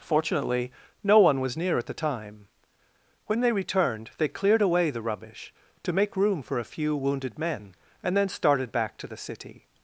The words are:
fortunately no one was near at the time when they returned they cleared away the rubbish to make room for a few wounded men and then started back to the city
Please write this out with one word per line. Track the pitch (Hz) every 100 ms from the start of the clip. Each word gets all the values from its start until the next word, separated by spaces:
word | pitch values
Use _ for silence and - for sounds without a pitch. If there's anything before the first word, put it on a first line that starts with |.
fortunately | - 156 156 165 123 123 123 - - _
no | 196 214
one | 175 135
was | 131
near | 127 180 139
at |
the | 117
time | 120 156 120 107 107 101 _ _ _ _ _ _ _ -
when | 226
they | 247
returned | 214 185 190 151 107 110 -
they | 151
cleared | - 196 214
away | 196 175 170
the | 117
rubbish | 110 104 107 - - _ _ _
to | -
make | 185 202 196
room | 208 175
for | - 127
a |
few | 117 - 151
wounded | 147 135 139 127 151
men | 165 120 101 - _ _
and | - 196
then | 196
started | - 156 139 123
back | 120 110 -
to | -
the | 110
city | - 113 127 - _ _